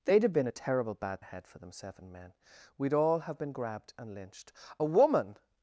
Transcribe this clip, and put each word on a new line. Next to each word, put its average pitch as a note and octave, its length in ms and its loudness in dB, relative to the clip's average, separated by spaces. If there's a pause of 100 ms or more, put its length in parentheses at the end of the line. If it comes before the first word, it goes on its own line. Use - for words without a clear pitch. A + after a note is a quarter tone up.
They'd G#3 180 6
have A3 100 2
been C#3 140 2
a A#2+ 40 -2
terrible A#2 460 -2
bad F#2+ 260 -8
ahead - 280 -16
for - 120 -20
them F2+ 120 -18
seven F#2 400 -16
men. F2+ 220 -18 (440)
We'd C#3 160 -2
all D#3+ 260 4
have D#3+ 180 -8
been C#3+ 140 -6
grabbed A#2 460 -8
and A2+ 160 -12
lynched. - 380 -16 (280)
A D3+ 60 2
woman!" D#3+ 520 4 (240)